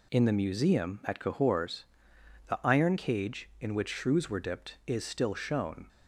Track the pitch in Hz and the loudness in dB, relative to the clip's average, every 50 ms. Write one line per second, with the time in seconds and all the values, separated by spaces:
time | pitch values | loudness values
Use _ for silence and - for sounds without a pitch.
0 | _ _ - 123 120 113 104 101 98 95 95 104 135 185 185 123 82 90 101 107 | _ _ 2 4 4 6 4 4 2 0 0 2 2 4 4 2 2 -2 -6 -6
1 | - - 98 - - 98 - - 139 127 101 82 85 85 - - - _ _ _ | -6 -6 -6 -4 -4 -6 0 2 2 2 4 2 0 -4 -8 -14 -14 _ _ _
2 | _ - - - - - - - - - - - - 123 127 143 160 175 185 175 | _ -20 -20 -20 -20 -20 -20 -20 -8 -6 -6 -2 2 4 4 4 4 4 2 0
3 | - - 120 101 98 110 127 - - - - - - 110 104 104 101 - - - | 0 -2 0 0 -2 -4 -6 -8 -14 -16 -14 -8 -6 -4 -2 -2 -2 -2 -6 -4
4 | - 127 143 175 160 - 107 92 85 90 87 - - - - - _ - 127 110 | 0 2 2 2 2 0 -6 -4 -4 -4 -6 -6 -10 -18 -18 -14 _ -4 -4 -4
5 | - - - - 131 107 95 - - - 147 135 98 80 80 82 95 - _ _ | -4 -6 -2 0 0 0 0 -4 -4 -2 -2 -2 -2 -4 -6 -12 -16 -18 _ _
6 | _ | _